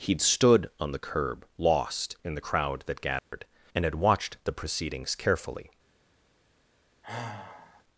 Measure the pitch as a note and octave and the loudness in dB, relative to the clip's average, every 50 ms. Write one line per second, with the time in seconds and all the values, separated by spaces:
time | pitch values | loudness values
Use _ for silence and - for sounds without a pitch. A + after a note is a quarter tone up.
0 | - - F#2 D2+ - - - - - B2 A#2 G#2+ E2+ - _ - D#2+ D2 C#2 C#2 | 2 0 2 4 4 2 4 6 8 8 8 8 6 -2 _ -4 -4 -4 -4 -6
1 | - - - D#2 C#2+ C2 A#1 - - _ _ - E2 E2 D#2+ C#2+ B1 - - - | -8 -4 -2 -2 -2 -2 -4 -8 -12 _ _ 2 4 4 4 4 2 -2 -4 -6
2 | - - - _ - F2 D2+ D2 - - - D#2+ D2 C#2 C#2 C2+ - - C#2+ - | -6 -8 -8 _ -8 -6 -6 -6 -4 -2 0 0 0 0 -4 -6 -6 -8 -8 -6
3 | - C#2+ C2 C2 _ _ - - - _ _ _ _ _ _ - E2 D#2+ D2+ D#2+ | -4 -4 -4 -4 _ _ -16 -16 -16 _ _ _ _ _ _ 0 0 0 0 2
4 | F2 G#2+ G2+ - - - - - _ - D#2 - - D#2 - - D#2+ D#2 D2 C2 | 4 4 4 4 0 -10 -12 -6 _ -6 -6 -4 -8 -6 -6 -4 -4 -6 -6 -6
5 | C2 - - - - G#2 F#2 - - - A#1 - - - _ _ _ _ _ _ | -6 -8 -8 0 2 2 2 2 -2 -10 -10 -10 -14 -16 _ _ _ _ _ _
6 | _ _ _ _ _ _ _ _ _ _ _ _ _ _ _ _ _ _ _ _ | _ _ _ _ _ _ _ _ _ _ _ _ _ _ _ _ _ _ _ _
7 | _ - A2 A#2+ B2 A#2 G#2 G2+ G2 - - - - - - _ _ _ _ | _ -12 -10 -10 -8 -10 -12 -12 -14 -16 -18 -20 -20 -20 -20 _ _ _ _